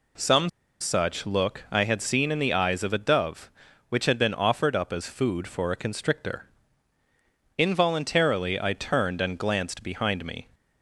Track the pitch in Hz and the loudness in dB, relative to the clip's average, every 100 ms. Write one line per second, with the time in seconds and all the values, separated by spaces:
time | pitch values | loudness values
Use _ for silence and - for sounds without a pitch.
0 | _ - - 135 170 _ _ _ - 95 | _ -6 4 4 4 _ _ _ -2 0
1 | 85 - 104 98 95 - - 104 104 107 | 0 -2 -2 0 0 -4 -4 0 2 0
2 | - 131 143 151 135 92 90 92 101 104 | 0 -2 0 -2 0 2 2 0 -2 -2
3 | 104 151 82 - - _ - _ _ 120 | 2 2 0 -8 -20 _ -20 _ _ -2
4 | - 117 113 - 101 120 151 110 - 87 | 0 2 0 2 2 2 2 0 -2 -4
5 | - - 131 87 90 - 87 90 110 104 | -6 -2 0 0 -4 -4 -2 -2 -4 -2
6 | - 147 - - - _ _ _ _ _ | -2 -2 -4 -8 -12 _ _ _ _ _
7 | _ _ _ _ _ - 170 180 175 160 | _ _ _ _ _ 0 0 4 2 2
8 | 143 170 160 101 90 95 98 98 - 139 | 0 2 4 2 0 -2 -2 -4 0 0
9 | 95 87 92 90 104 101 87 - 90 90 | 2 0 -2 0 0 0 -2 -6 -8 -2
10 | 107 95 82 78 - _ _ _ | 0 0 -4 -10 -14 _ _ _